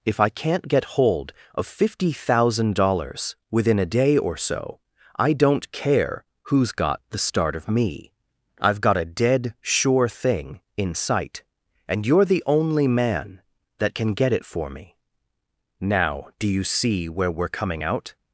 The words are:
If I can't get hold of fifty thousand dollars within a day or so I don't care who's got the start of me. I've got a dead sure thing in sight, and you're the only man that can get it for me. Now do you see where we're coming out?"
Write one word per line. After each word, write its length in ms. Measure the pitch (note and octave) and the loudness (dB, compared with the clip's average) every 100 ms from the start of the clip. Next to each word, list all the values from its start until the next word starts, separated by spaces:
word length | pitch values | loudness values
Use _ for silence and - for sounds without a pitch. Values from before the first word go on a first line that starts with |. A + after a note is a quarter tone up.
If 140 | - G#2 | -2 2
I 100 | G#2+ | 0
can't 380 | - D#3+ F3 C#3 | 2 -2 -2 2
get 280 | C#3 - | 0 2
hold 380 | - B2 E2 C2+ - - | 2 2 2 -6 -16 -8
of 140 | - F#2 | -6 -6
fifty 440 | - G#3+ - F3+ | -2 -2 0 -4
thousand 640 | C#3 - A#2 A#2+ A2 A2 | -2 0 4 4 2 0
dollars 600 | G2 F#2+ F#2 C#2 - - - _ | 2 2 2 -4 -10 -12 -12 _
within 280 | A2+ A2 G#2 | 0 2 2
a 60 | |
day 320 | F2 A#2 C#3 D3 | 0 2 2 2
or 200 | F2 D#2+ | 0 -6
so 420 | - - - - _ _ - - | -6 -6 -6 -14 _ _ -14 -2
I 160 | B2+ | 0
don't 380 | C#3+ C#3 C#3+ - | 4 2 2 -4
care 520 | - C#3 C3+ D2 - _ _ | -6 0 2 0 -6 _ _
who's 280 | - C#3 A#2+ | 0 2 2
got 300 | - D#2 - _ | 0 -2 -2 _
the 60 | A2 | -6
start 380 | - G#2 D#2+ | -4 0 -2
of 120 | D#2 F#2 | -4 -2
me. 440 | A2 A2 C#2+ - _ _ _ _ _ | 0 0 -4 -16 _ _ _ _ _
I've 220 | G2 G#2 | 0 2
got 160 | A2 F#2 | 2 2
a 80 | |
dead 480 | E2+ E2 A#2 C3 A#2+ - | -2 0 2 2 -2 -8
sure 480 | - - C#3 C3 A#2+ | -4 0 2 4 2
thing 500 | - C3 F#2 C2+ - _ - | 0 0 0 -4 -14 _ -4
in 180 | F#2+ | -4
sight, 480 | E2 - A2 C2+ - _ _ _ _ - | -4 -2 -2 -4 -12 _ _ _ _ -6
and 180 | G2+ | -2
you're 200 | G#2+ E3+ | 2 4
the 180 | F#3+ F#3+ | 4 2
only 420 | - D3+ D#3+ D3+ C#3 | 2 0 2 2 2
man 540 | A#2+ A#2+ F2 G2+ F#2+ _ _ _ _ | 2 0 -2 -6 -18 _ _ _ _
that 180 | G#2+ | -4
can 180 | - A2 | 0 -2
get 200 | G2 C3 | 0 0
it 120 | A2+ | 0
for 240 | - E2+ D2 | -2 -6 -6
me. 260 | C2+ - _ _ _ _ _ _ _ _ _ | -10 -18 _ _ _ _ _ _ _ _ _
Now 500 | F#2+ G2+ E2 C#2+ - _ | -2 0 0 -2 -12 _
do 80 | G#2 | -2
you 160 | F#2+ | -2
see 440 | F#2 - B2 G2 E2 | -2 -2 -2 -2 -4
where 240 | E2 F2+ | -2 -2
we're 160 | D#2+ F2 | -2 -6
coming 360 | - G2 E2 | -4 -6 -4
out?" 320 | D#2 B2 - _ _ | -4 -4 -6 _ _